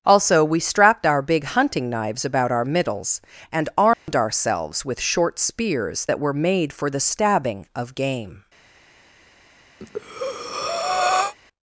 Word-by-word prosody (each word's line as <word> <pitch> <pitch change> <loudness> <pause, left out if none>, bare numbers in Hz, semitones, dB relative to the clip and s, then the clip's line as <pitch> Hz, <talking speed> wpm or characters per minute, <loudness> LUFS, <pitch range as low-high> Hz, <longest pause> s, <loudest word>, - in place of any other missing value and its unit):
Also 200 -5 +6
we 160 +2 +1
strapped 205 +3 +5
our 145 -3 +4
big 160 +2 0
hunting 155 - 0
knives 115 +2 -4
about 130 -3 0
our 120 -1 0
middles 170 +6 -2 0.3
and 160 -1 -2
armed 225 +4 +3
ourselves - - -1
with - - -6
short - - 0
spears 230 -5 -2
that - - -2
were 145 -1 -1
made 160 0 0
for 145 - -4
the 140 -1 -5
stabbing 135 - +1
of 120 +2 -8
game. 120 -8 -5
145 Hz, 125 wpm, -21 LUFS, 125-180 Hz, 0.3 s, Also